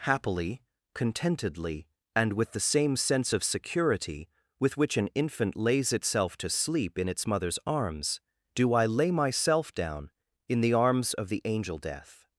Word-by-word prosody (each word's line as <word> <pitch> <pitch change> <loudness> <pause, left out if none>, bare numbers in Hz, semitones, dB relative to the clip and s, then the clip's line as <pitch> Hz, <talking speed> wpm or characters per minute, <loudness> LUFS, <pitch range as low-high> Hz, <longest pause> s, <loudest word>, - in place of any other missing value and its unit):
Happily, 110 -4 -1 0.3
contentedly, 105 - -2 0.3
and 115 -2 +3
with 115 +2 -1
the 105 - -4
same 145 +6 +3
sense 130 0 +2
of - - 0
security 85 - -1 0.3
with 135 +1 +1
which 150 0 +2
an 105 -3 +1
infant 135 -8 -1
lays 120 +3 +2
itself - - 0
to - - -5
sleep 125 - 0
in 90 - 0
its 90 - -2
mother's 95 -5 -1
arms, 90 - -1 0.4
do 125 -1 +3
I 115 -1 +5
lay 145 +10 +2
myself 155 0 +2
down 75 -4 -6 0.4
in 120 -1 +1
the 115 0 +4
arms 125 0 +4
of 105 -3 -5
the - - -4
Angel 110 -6 -3
Death. 75 - -11
115 Hz, 160 wpm, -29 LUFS, 90-135 Hz, 0.4 s, I